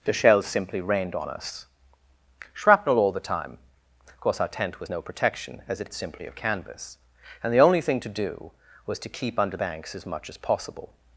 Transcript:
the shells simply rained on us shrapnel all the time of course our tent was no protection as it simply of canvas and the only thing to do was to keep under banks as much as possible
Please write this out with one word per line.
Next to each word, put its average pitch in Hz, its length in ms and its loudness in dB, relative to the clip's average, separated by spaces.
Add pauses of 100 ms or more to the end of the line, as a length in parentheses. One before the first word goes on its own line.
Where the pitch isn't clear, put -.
the - 100 0
shells 104 340 6
simply 95 340 -4
rained 92 320 -2
on 76 160 -6
us - 380 -12 (840)
shrapnel 196 440 6
all 101 140 6
the 92 80 -6
time 76 400 -6 (480)
of - 120 -20
course 104 220 0
our 87 60 2
tent 92 320 -6
was 85 120 -8
no 85 120 -4
protection - 680 -4
as 98 140 -4
it - 120 -8
simply - 340 -10
of - 80 -14
canvas - 600 -6 (460)
and 117 100 -2
the 123 80 8
only 170 200 8
thing 135 200 0
to 113 80 -8
do 101 420 -6 (340)
was - 140 -4
to - 100 -12
keep 117 300 -4
under 95 180 0
banks 87 400 -6
as 92 120 -12
much 82 220 -10
as - 80 -16
possible - 560 -6 (240)